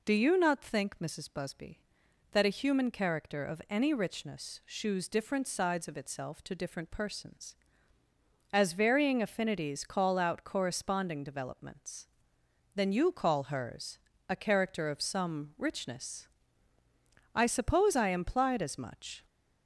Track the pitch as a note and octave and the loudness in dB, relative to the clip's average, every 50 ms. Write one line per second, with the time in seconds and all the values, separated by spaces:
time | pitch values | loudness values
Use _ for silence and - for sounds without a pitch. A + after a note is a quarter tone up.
0 | _ - G#3+ G#3 A3+ D4 F4+ F#4+ F4 D#4 C#4+ - - - - G#3+ G3+ G3+ - - | _ 4 4 6 6 6 6 6 6 4 4 2 -4 -2 -2 -2 -2 -2 -4 -6
1 | E3+ D#3 - - D3+ - _ D3+ C#3 C3+ - - - - E3 _ _ _ _ _ | -6 -6 -6 -8 -12 -10 _ -6 -6 -6 -8 -12 -16 -16 -16 _ _ _ _ _
2 | _ _ _ _ _ _ - G#3 G3+ G3+ G3 - - C#4 C#4 C4+ B3+ A#3+ - - | _ _ _ _ _ _ 4 4 4 4 2 2 2 2 4 4 2 2 0 0
3 | G3+ F3 E3 D3+ - - - D3 C#3 - D#3+ D#3+ - - G#3 G#3 C4 D4+ D#4 A#3 | 0 2 2 0 -4 -6 -6 -4 -4 -4 -6 -8 -8 -4 0 2 2 2 2 2
4 | F#3+ E3 - - - D3 C#3 C3+ - - - - _ - - - - G#3+ G3 F#3 | 0 -2 -2 -8 -10 -10 -12 -12 -12 -14 -14 -16 _ -12 -10 -4 -2 0 0 -2
5 | F3 - - G#3+ G#3+ - C#4+ C4+ C4 - - - F#3+ F3 F3 F3 - - D3 D3 | -2 0 -2 -2 0 0 -2 -2 -2 -4 -2 -2 0 0 0 -2 -4 -6 -10 -10
6 | B2+ - - - C#3 C#3 D#3 - - - F#3+ E3+ F3+ E3+ - F3+ E3 _ - - | -10 -10 -8 -8 -8 -8 -10 -12 -10 -10 -6 -6 -6 -6 -6 -8 -8 _ -6 -6
7 | G#3+ G3+ - - - - - _ - - - _ _ _ _ _ _ _ _ _ | -6 -6 -6 -10 -12 -14 -18 _ -18 -18 -18 _ _ _ _ _ _ _ _ _
8 | _ _ _ _ _ _ _ _ _ _ - G3+ G3+ F3 E3 F#3 G#3+ A3+ B3+ C#4+ | _ _ _ _ _ _ _ _ _ _ 4 4 4 4 4 2 4 4 6 4
9 | D4 C#4 C4 A#3+ G#3 - - - A3+ A3+ G#3+ F3+ D#3 C#3+ C#3 C3+ - - - G3+ | 4 4 2 2 0 -2 -2 -2 0 0 0 0 -2 -4 -4 -6 -10 -4 0 2
10 | F#3+ F#3 F#3 F#3 F3 E3+ E3 - _ - - G3 F#3 F3+ E3+ - - - G3 G3 | 2 4 4 4 2 2 0 -2 _ -4 -2 0 0 0 -2 -2 -2 -2 -2 0
11 | F#3+ F3 D#3+ C#3+ C#3+ C#3+ C#3 C#3+ B2+ B2+ - _ - C3+ - - _ - - - | 0 -2 -4 -6 -6 -6 -6 -6 -6 -6 -8 _ -14 -16 -16 -14 _ -16 -14 -14
12 | - _ _ _ _ _ _ _ _ _ _ _ _ _ _ G3 G3 F#3+ G3 A#3 | -16 _ _ _ _ _ _ _ _ _ _ _ _ _ _ 0 0 2 4 4
13 | D#4+ F4+ F4+ - - E3+ D3+ C#3+ C#3 - D3 C3+ B2 A#2 - - - - - _ | 4 2 2 2 2 2 2 2 0 -2 -4 -4 -4 -6 -8 -12 -12 -12 -14 _
14 | _ _ _ _ _ - F#3 - - A3 G#3 G3 F#3 F3+ - - D#3 D3+ D3 - | _ _ _ _ _ -6 -6 -4 2 4 4 4 4 2 -2 -4 -2 -2 -2 -2
15 | - - - G3 F3+ F3 D#3+ D3 D3 D3 - - B3 D#4 D#4+ - - - A#2+ - | -4 -2 0 0 0 0 -2 -6 -8 -10 -8 -4 -4 -4 -4 -4 -8 -8 -10 -10
16 | - - - - - _ _ _ _ _ _ _ _ _ _ _ _ _ _ _ | -10 -12 -12 -12 -16 _ _ _ _ _ _ _ _ _ _ _ _ _ _ _
17 | _ _ _ - _ _ _ G#3+ A#3 A#3 - - A3+ - D4 F4 G#4 G#4 D4+ C4+ | _ _ _ -20 _ _ _ 2 2 2 2 0 2 4 4 6 6 6 4 4
18 | A3 F#3+ F3+ F3 F3 - - B3+ C4 C4 B3+ A3+ F3 C#3 - - B2 G2 - _ | 2 2 2 0 -2 0 2 2 2 2 2 0 -2 -4 -4 -8 -8 -10 -10 _
19 | - - - - - _ _ _ _ _ _ _ _ | -14 -14 -14 -14 -18 _ _ _ _ _ _ _ _